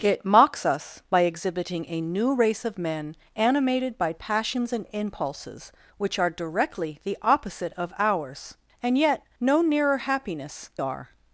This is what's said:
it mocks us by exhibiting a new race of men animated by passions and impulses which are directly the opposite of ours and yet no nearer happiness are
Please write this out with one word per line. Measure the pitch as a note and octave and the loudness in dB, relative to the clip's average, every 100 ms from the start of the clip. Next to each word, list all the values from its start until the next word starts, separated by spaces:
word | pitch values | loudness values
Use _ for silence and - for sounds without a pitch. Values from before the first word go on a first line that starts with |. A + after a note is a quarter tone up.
it | G#3 F#3+ | 2 0
mocks | F#3+ G#3 C#4+ - | 6 8 8 4
us | E3+ C#3+ - - _ | 0 0 -4 -18 _
by | F#3 | 4
exhibiting | F3 E3 F#3+ F3 F3 F3 D#3+ | 4 2 -4 -4 -4 -6 -4
a | E3 | -4
new | E3 F#3 A#3+ | -2 0 0
race | C4 A3 G#3+ | 2 2 2
of | A#3 G3 | -6 -4
men | E3+ D#3 D3+ D#3+ _ | -4 -4 -8 -14 _
animated | - A3+ C#4+ C4 B3+ B3+ A#3 | 0 2 2 2 0 -2 -2
by | E3 | -4
passions | E3+ - G#3+ A3 B3+ A#3+ | -4 -2 -2 -2 -4 -2
and | A#3 - | -4 -6
impulses | G#3 G#3 - C#3+ D3 - G#2+ - _ - _ | -6 -6 -4 -6 -6 -14 -14 -18 _ -20 _
which | G3 - | -4 0
are | F3 | 0
directly | D#3+ E3 E3+ D4+ - D#3+ D3 | 0 -4 0 -2 -2 -8 -6
the | G3 - | -6 -2
opposite | G#3+ C#4 G3 - F3 - | 2 2 0 -8 -8 -6
of | F3 - | -8 0
ours | G#3+ F#3 C#3 C#3 - - _ _ | 0 0 -4 -12 -16 -20 _ _
and | B3 C4 | 0 2
yet | D#4 C#4 _ _ | 2 2 _ _
no | B3 D4+ | 2 4
nearer | E4+ D4 C#4+ C4+ | 4 4 2 0
happiness | - C4 - D#3 C3+ - - - | 0 -4 -2 -8 -8 -14 -12 -6
are | C3+ C3 B2+ _ _ | -4 -4 -12 _ _